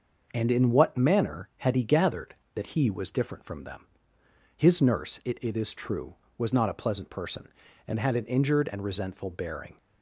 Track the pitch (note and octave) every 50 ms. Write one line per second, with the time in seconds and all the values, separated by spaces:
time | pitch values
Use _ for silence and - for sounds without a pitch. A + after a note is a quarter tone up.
0 | _ _ _ _ _ _ - A#2 A2+ A#2 B2 B2 B2+ A#2+ A#2 C3 D#3+ - - B2
1 | B2+ D3 F#3+ G#3 A2 E2 - F2 F#2+ _ _ _ - C3 B2 B2+ A#2+ G#2+ D3 D#3
2 | F#3 E3 G#2+ E2+ - _ - _ _ _ _ A2 G2+ - - E3 C#3+ A2+ F#2 G2+
3 | F#2+ - - B2+ A#2 - - - _ - E2+ D2 C#2 - C#2+ - _ _ _ _
4 | _ _ _ _ _ _ _ _ _ _ _ _ D3+ F3 F3 - C#3 B2+ A2 D2
5 | C#2+ - - - _ B2 A#2+ - - A#2 G#2 A2+ G#2+ - - - - - G#2 D#2+
6 | B1+ C#2+ - _ _ _ _ - A#2+ A2 B2 B2+ A2+ G2+ F2 - - A#2 G#2 F#2+
7 | F#2+ _ - G2 F2 - - - - - _ _ _ - _ _ _ - G#2+ A2
8 | G#2+ C3+ A#2 A#2+ G#2+ - B2+ C3 C#3 C#3 D3+ D3 C#3+ - - G2+ G2 G2+ F#2 -
9 | G2 F#2+ F2+ - G2 F#2+ F2 - F2+ E2 D#2 C#2+ - - - _ _ _ _ _